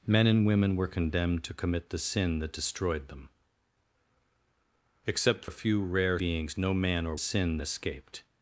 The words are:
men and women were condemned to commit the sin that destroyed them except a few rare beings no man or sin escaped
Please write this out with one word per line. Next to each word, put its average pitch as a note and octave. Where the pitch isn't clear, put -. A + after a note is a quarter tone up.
men A2
and A2
women G2+
were F#2
condemned F2
to -
commit F2
the F2+
sin E2+
that D#2
destroyed D#2
them C#2
except -
a -
few G#2+
rare F#2
beings E2
no F#2+
man F2+
or D#2+
sin E2+
escaped -